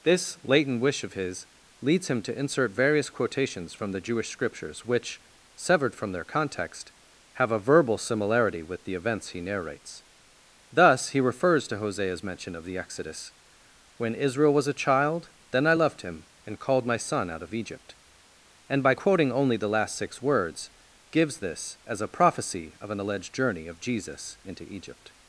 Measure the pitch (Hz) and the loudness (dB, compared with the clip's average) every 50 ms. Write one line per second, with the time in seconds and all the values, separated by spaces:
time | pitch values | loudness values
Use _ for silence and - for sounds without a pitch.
0 | - 156 180 180 - - - - - 110 131 156 151 135 127 113 120 139 127 - | 4 4 2 2 0 -8 -10 -10 0 4 4 4 4 4 0 2 2 0 0 -2
1 | - 95 - 98 95 90 92 - - - - - - - - - - 135 165 185 | -6 -6 -4 -4 -4 -4 -6 -8 -14 -18 -20 -20 -20 -20 -16 -4 2 2 2 2
2 | 185 - 135 117 92 - 113 113 139 139 - 139 131 110 98 113 131 143 151 147 | 2 -2 -4 -2 -2 -4 -4 -4 -4 -2 0 0 0 0 2 2 2 4 4 2
3 | - - - - 127 110 - 135 135 - - 95 85 80 - - 110 101 95 95 | 0 -2 -2 -2 -2 -2 0 -2 -2 -2 -4 -10 -10 -12 -8 -8 -6 -4 -4 -4
4 | 90 113 120 113 104 - - - 131 110 - - - 80 - - - 110 123 117 | -2 -2 -2 -2 -2 -6 -4 -4 -4 -4 -4 -6 -12 -12 -12 -10 -2 0 0 0
5 | - - - - - - - - _ _ _ - - - 180 170 139 113 - - | 0 -4 -12 -12 -18 -20 -20 -20 _ _ _ -10 0 2 2 2 2 -2 -4 -4
6 | 110 101 92 87 82 - - 147 156 135 - - 87 82 - - - - _ - | -6 -6 -6 -6 -8 -4 -2 -2 -2 -2 -4 -6 -6 -6 -8 -16 -18 -18 _ -20
7 | - _ - - _ _ _ - 131 110 113 110 95 120 147 170 156 117 107 95 | -20 _ -20 -20 _ _ _ -2 0 2 2 0 4 6 6 6 8 6 0 -2
8 | - - 120 107 104 101 113 120 117 101 85 85 80 82 92 - - 95 92 90 | 0 -4 -2 0 2 2 4 4 4 2 0 -4 -8 -8 -10 -8 -6 -6 -6 -4
9 | 85 113 113 92 - - - 90 87 92 101 98 82 78 71 - - - - - | -2 -4 -4 -4 -6 -10 -10 -8 -6 -4 -4 -4 -6 -8 -10 -12 -16 -18 -20 -20
10 | - - - _ _ _ _ - _ - _ _ _ _ - 156 180 165 131 123 | -20 -20 -20 _ _ _ _ -20 _ -20 _ _ _ _ 4 6 8 8 6 4
11 | - - - 139 127 127 117 - - 180 170 139 - - 113 101 107 104 95 98 | 0 0 0 2 2 2 2 2 2 4 4 2 0 -2 -6 -4 -4 -4 -2 -2
12 | 101 92 90 82 104 98 87 - - 95 87 85 80 92 92 92 87 - - - | -2 -2 -2 -4 -6 -8 -8 -8 -10 -10 -10 -10 -10 -6 -8 -8 -8 -8 -10 -10
13 | 78 78 78 - - - - - _ _ _ - - - _ - _ _ _ - | -10 -10 -10 -12 -16 -16 -18 -20 _ _ _ -20 -20 -20 _ -20 _ _ _ -4
14 | 117 113 113 - 143 139 123 139 151 147 143 147 135 143 135 - - 147 135 135 | -4 -4 -2 0 -2 0 2 4 4 6 6 4 2 0 -2 0 2 2 4 4
15 | 143 147 160 170 165 - - - - - - 127 143 160 165 160 160 139 - - | 4 2 0 -4 -8 -12 -20 -20 -12 -2 0 2 4 4 4 4 4 2 0 -4
16 | - 90 82 78 78 _ _ - - 107 107 - - - 135 131 117 123 117 113 | -10 -10 -10 -10 -14 _ _ -18 -12 -12 -12 -8 0 2 2 2 2 2 -2 -2
17 | - - 156 135 101 87 82 80 87 87 107 117 104 - - - - - - - | -2 -2 -2 -2 -2 -4 -6 -10 -10 -6 -6 -6 -6 -6 -12 -14 -16 -20 -20 -20
18 | _ - - - - - - - - - - - - - 135 139 127 131 127 - | _ -20 -20 -20 -20 -20 -20 -20 -20 -20 -20 -20 -6 -2 -2 4 4 4 4 6
19 | - 202 190 180 151 131 117 135 139 131 117 104 104 101 104 107 104 - - - | 4 4 4 6 4 2 4 2 4 4 2 2 2 0 2 0 0 -2 -2 -6
20 | 104 - - - 120 139 143 113 90 80 76 - - - - - - - - - | -6 -6 -6 -4 0 2 2 2 2 0 -6 -10 -14 -16 -18 -20 -20 -20 -20 -20
21 | - - - 156 165 147 - - 101 87 76 - - - - - - - 117 90 | -20 0 2 2 2 2 0 -6 -6 -6 -6 -6 -10 -12 -14 -16 -10 -8 -6 -6
22 | 110 - - - 175 170 - - - - - 90 80 78 - - - 101 107 101 | -6 -6 2 6 6 6 6 2 -6 -6 -6 -8 -8 -10 -14 -14 -8 -6 -6 -4
23 | 98 104 101 98 90 - - - 131 127 101 82 80 85 82 82 - 123 123 107 | -2 -2 -2 -4 -6 -8 -4 0 0 0 0 -4 -8 -12 -12 -8 -4 -4 -4 -4
24 | - - 69 - - - - - - 95 85 - 85 - 98 95 - - 65 - | -4 -8 -12 -12 -14 -16 -16 -14 -14 -14 -12 -12 -12 -12 -12 -12 -12 -14 -18 -18
25 | - - - - - | -20 -20 -20 -20 -20